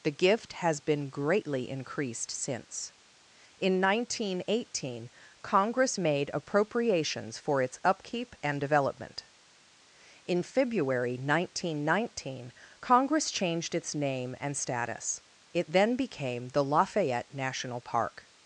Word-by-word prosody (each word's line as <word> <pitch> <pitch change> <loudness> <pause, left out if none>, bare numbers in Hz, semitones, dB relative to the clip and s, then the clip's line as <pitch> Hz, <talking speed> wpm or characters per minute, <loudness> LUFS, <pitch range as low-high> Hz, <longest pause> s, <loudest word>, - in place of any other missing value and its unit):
The 155 - +1
gift 185 +9 +3
has 165 -4 0
been 145 -2 -1
greatly 145 - 0
increased 135 -1 -5
since. - - -5 0.7
In 185 0 +3
nineteen 195 -1 +1
eighteen 140 - -3 0.3
Congress 230 +3 +3
made 150 -6 +1
appropriations 170 - +1
for 140 -2 +1
its 125 - -4
upkeep 235 +6 0
and 145 -1 -1
development. 145 -1 0 1.0
In 175 -1 +1
February, 135 - +1
nineteen 150 +2 0
nineteen, 135 - -2 0.3
Congress 275 +5 +4
changed 170 -4 -1
its 170 -2 -2
name 130 -3 -3
and 145 +1 -4
status; 120 -5 -2 0.3
it 170 -2 0
then 205 +8 +5
became 130 - -4
the 145 +2 +2
Lafayette 150 - +2
National 130 -2 -4
Park. - - -3
150 Hz, 115 wpm, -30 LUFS, 135-195 Hz, 1.0 s, then